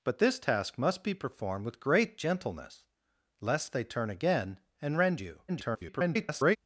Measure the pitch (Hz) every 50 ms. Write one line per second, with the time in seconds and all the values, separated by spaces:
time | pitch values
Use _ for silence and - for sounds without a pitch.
0 | _ 131 120 - 208 254 247 - - - 120 104 95 - - - 127 175 185 190
1 | - - - - - 123 - - 110 95 95 98 104 120 - _ - 135 151 208
2 | 233 - - - - 156 185 185 - 110 87 73 - - - - _ _ _ _
3 | _ _ _ _ _ _ _ _ 104 110 135 151 - - - 131 113 - - 127
4 | 113 107 98 90 - 175 180 131 98 95 98 - _ _ _ _ 151 147 151 165
5 | 180 185 175 123 98 87 78 - - - 180 131 - 120 113 - - - - 135
6 | 175 175 147 117 - - - - 135 160 214 _ _